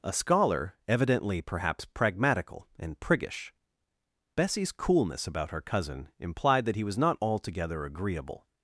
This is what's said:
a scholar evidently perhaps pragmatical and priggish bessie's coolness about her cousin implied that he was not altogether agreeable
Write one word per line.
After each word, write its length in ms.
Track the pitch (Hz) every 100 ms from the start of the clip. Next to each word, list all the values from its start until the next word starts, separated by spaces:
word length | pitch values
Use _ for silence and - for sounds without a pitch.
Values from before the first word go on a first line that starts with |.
a 80 | 90
scholar 640 | - - 180 170 76 87 _ -
evidently 540 | 120 131 123 104 90
perhaps 460 | - 87 85 76 -
pragmatical 800 | - 113 92 139 110 - - - -
and 220 | 82 -
priggish 520 | - 170 - - - _ _ _ _ _ _ _ _ -
bessie's 360 | 185 - 190
coolness 560 | - - 180 95 67 -
about 240 | 80 76
her 80 | 80
cousin 480 | - 104 80 67 76 _
implied 440 | 87 80 143 131 117
that 120 | 104
he 80 | 104
was 120 | 98
not 200 | 165 -
altogether 640 | 110 107 - 90 82 82
agreeable 640 | 73 78 101 82 67 - _ _